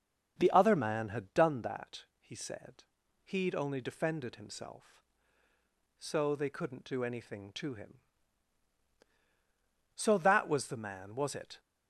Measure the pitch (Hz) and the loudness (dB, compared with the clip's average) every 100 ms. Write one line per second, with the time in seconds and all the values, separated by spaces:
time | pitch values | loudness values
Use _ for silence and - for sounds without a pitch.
0 | _ _ _ - 175 180 196 185 110 110 | _ _ _ 2 6 6 6 4 2 -2
1 | 110 113 98 - 165 131 101 104 - - | -2 -6 -2 4 4 4 -6 -8 -12 -18
2 | - _ _ - - - - - _ _ | -20 _ _ -14 -10 -10 -12 -20 _ _
3 | _ _ - 190 185 160 143 135 123 - | _ _ -6 -2 0 -2 -2 -4 -6 -2
4 | 160 160 123 - 107 - - - _ _ | -2 -2 -8 -10 -14 -12 -12 -14 _ _
5 | _ _ _ _ _ _ _ _ _ _ | _ _ _ _ _ _ _ _ _ _
6 | - 160 147 143 143 - 160 127 - 131 | -2 0 2 0 -4 -4 -8 -10 -6 -4
7 | 120 120 - 107 101 - 156 107 101 117 | -2 -4 -10 -12 -12 -10 -8 -10 -14 -20
8 | _ _ _ _ _ _ _ _ _ _ | _ _ _ _ _ _ _ _ _ _
9 | _ _ _ _ _ _ _ _ _ - | _ _ _ _ _ _ _ _ _ -2
10 | - 208 180 208 - 143 - 127 107 98 | 2 6 6 6 4 -2 -2 -8 -8 -8
11 | 98 113 143 - - - _ _ | -10 -4 -4 -4 -12 -18 _ _